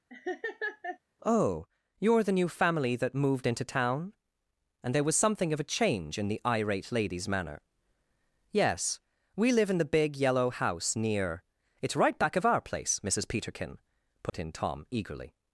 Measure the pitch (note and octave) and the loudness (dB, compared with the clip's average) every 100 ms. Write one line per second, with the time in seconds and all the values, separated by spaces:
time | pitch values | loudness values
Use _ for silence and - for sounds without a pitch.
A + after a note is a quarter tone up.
0 | _ - F4+ F4 A4+ G#4+ G#4 G#4 F4+ - | _ -10 -8 -6 -8 -6 -8 -6 -12 -12
1 | _ _ - A3+ C3 D#2+ - _ _ _ | _ _ 0 2 2 -2 -10 _ _ _
2 | G#3 A3+ G3+ F#3+ F3 - F3+ E3 B2+ A#2+ | 2 4 4 2 0 2 0 2 0 0
3 | B2+ C3+ C#3 C3+ B2+ A#2 B2+ C3+ B2 C3+ | -2 0 2 2 0 -2 -2 0 0 -2
4 | F3+ _ _ _ _ _ _ _ B2 C#3+ | -6 _ _ _ _ _ _ _ -2 2
5 | D3 - G#3+ G#3 E3+ D3+ D3+ - A3 A2 | 2 2 2 2 0 -2 -2 0 2 0
6 | D#2 D#2+ G2+ A2 A#2+ A2+ G#2+ G2 - A#2+ | -4 -4 -2 -2 0 0 0 -2 0 0
7 | G2+ F2+ F#2+ G2 D#2+ D2 _ _ _ _ | 0 -2 -2 -2 -4 -12 _ _ _ _
8 | _ _ _ _ _ G#3 D3 F2 - - | _ _ _ _ _ 0 2 0 -4 -6
9 | _ _ _ - A#3+ A#3 G3+ F#3 D3+ D#3 | _ _ _ 0 4 4 4 2 4 4
10 | D3+ C#3 C3+ B2+ B2+ - A#2+ E2+ - A2+ | 2 2 2 4 0 0 -2 -2 -2 0
11 | A2 G#2 F#2 E2 _ _ _ _ B2 C#3+ | 0 2 0 -4 _ _ _ _ -4 2
12 | C4 - D3+ F#3 A3+ A#3 - D#2+ - - | 2 2 0 2 2 0 -2 -6 -4 -4
13 | G2 G#2 F#2 A2 - - E2 - _ _ | -2 -2 -2 -4 -4 -8 -10 -10 _ _
14 | _ _ - - D#2+ - F#2 C#2 - A#2+ | _ _ -8 -6 -8 -4 -4 -4 -6 -6
15 | F#2 C#2 C2 _ _ | -6 -10 -12 _ _